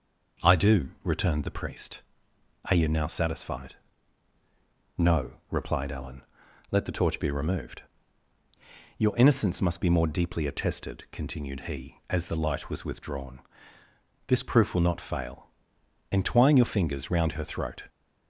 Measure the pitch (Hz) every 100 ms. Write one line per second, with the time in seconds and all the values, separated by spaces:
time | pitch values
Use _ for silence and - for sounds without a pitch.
0 | _ _ _ _ 85 90 101 104 67 -
1 | 90 80 90 76 73 - 73 - - -
2 | _ _ _ _ _ _ - 90 80 78
3 | 78 - 82 78 - 67 67 - _ _
4 | _ _ _ _ _ _ _ _ _ -
5 | 87 80 62 - _ 78 - 71 69 67
6 | 65 65 _ _ _ _ _ 101 - -
7 | 85 - 76 71 78 92 - - - _
8 | _ _ _ _ _ _ - - - _
9 | 104 113 131 143 98 - 90 - 90 87
10 | 82 87 85 - 73 - 92 - 71 -
11 | - - 73 78 71 67 - 69 65 _
12 | - 90 - 80 78 69 - 73 73 65
13 | - 71 65 65 _ _ - - _ _
14 | _ _ - 127 - 120 104 90 85 85
15 | - 73 64 65 - _ _ _ _ _
16 | _ 98 - 120 135 143 120 104 82 69
17 | - 87 82 80 76 - 65 - - _
18 | _ _